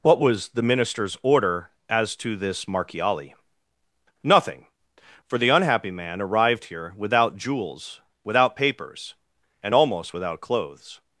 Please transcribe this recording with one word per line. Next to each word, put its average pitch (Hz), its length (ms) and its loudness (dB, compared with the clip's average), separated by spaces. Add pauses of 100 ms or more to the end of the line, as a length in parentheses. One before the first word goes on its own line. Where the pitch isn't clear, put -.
"What 156 180 6
was 120 300 2
the 117 140 -2
minister's 117 580 0
order 101 480 2 (180)
as 113 280 -2
to 113 200 -8
this 95 300 -6
Marchiali?" 87 720 -4 (880)
"Nothing; 139 420 2 (600)
for 123 100 -4
the 120 120 2
unhappy 135 420 2
man 87 320 -8
arrived 110 420 0
here 85 320 -14
without 110 380 2
jewels, 98 680 -10 (220)
without 123 340 2
papers, 127 600 -6 (460)
and 104 140 -2
almost 120 400 2
without 87 300 -6
clothes." 80 580 -8 (200)